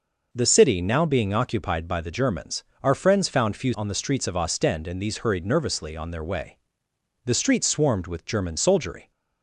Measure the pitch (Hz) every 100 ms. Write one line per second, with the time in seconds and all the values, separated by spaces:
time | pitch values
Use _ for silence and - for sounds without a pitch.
0 | _ _ _ 113 123 - 185 90 90 127
1 | 165 135 98 104 123 107 90 82 85 87
2 | 85 92 131 82 - - _ _ 131 135
3 | 180 196 - 135 110 - 131 110 104 98
4 | - 131 - 87 85 - 151 80 82 90
5 | 107 - 117 95 92 156 120 - 78 80
6 | 82 85 80 90 - _ _ _ _ _
7 | _ _ 127 123 - 240 - - 151 101
8 | 87 85 - 110 90 78 - 190 92 -
9 | - _ _ _